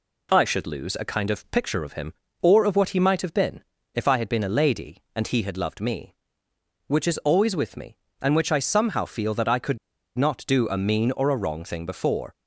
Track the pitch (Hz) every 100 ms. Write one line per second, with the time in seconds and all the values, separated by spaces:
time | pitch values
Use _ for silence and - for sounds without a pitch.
0 | _ _ _ 185 120 98 82 71 78 -
1 | 95 107 101 104 - 247 - 95 76 -
2 | 73 - _ _ 170 214 208 190 190 185
3 | 185 190 170 - - - _ _ _ -
4 | 139 127 113 113 98 113 156 110 64 -
5 | _ - 110 123 101 90 82 - 110 92
6 | - _ _ _ _ _ _ _ _ 147
7 | 170 160 147 180 226 185 113 - 55 _
8 | _ _ 135 151 160 147 - 208 233 123
9 | 85 - 107 110 113 123 - 120 _ _
10 | _ 123 151 135 - 135 117 95 98 107
11 | 117 131 139 131 90 78 85 85 85 -
12 | 151 90 60 _